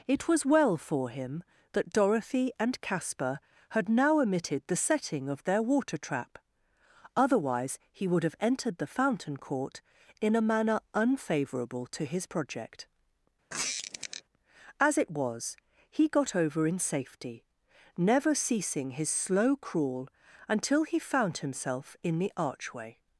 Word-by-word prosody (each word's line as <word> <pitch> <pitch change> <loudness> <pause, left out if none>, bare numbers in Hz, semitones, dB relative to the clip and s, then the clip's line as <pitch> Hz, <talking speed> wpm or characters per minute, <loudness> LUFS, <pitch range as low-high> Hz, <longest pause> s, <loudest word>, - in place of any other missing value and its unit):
It 275 +5 +1
was 330 -4 +4
well 285 - +6
for 130 -3 -3
him 135 +6 -8 0.3
that 175 - -1
Dorothy 225 +6 +2
and 235 +4 0
Caspar 145 -7 -3 0.3
had 220 -1 0
now 280 +7 +6
omitted 175 - 0
the 180 - 0
setting 165 - 0
of 140 0 -6
their 195 +4 +2
water 270 +4 +1
trap, - - -6 0.8
otherwise 140 - +2
he 195 - -4
would 175 -2 +2
have 165 -2 0
entered 230 -2 0
the 255 - +1
fountain 155 - -5
court 135 0 -6 0.4
in 215 +1 +3
a 230 - +4
manner 220 -1 +3
unfavourable 145 - 0
to 155 - -5
his 180 +4 -4
project. - - -7 1.9
As 295 +2 +5
it 290 - +2
was, 125 -7 -4 0.3
he 310 +1 +4
got 285 -8 +1
over 160 -2 +2
in 180 +4 -1
safety, 130 -7 -4 0.5
never 265 - +4
ceasing 170 - 0
his 155 +3 -2
slow 210 +9 +3
crawl 135 - -3 0.4
until 275 +8 +3
he 330 +1 -1
found 250 - 0
himself 135 -1 -5
in 170 -2 0
the 195 +2 -1
archway. 125 -7 -6
185 Hz, 135 wpm, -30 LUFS, -, 1.9 s, well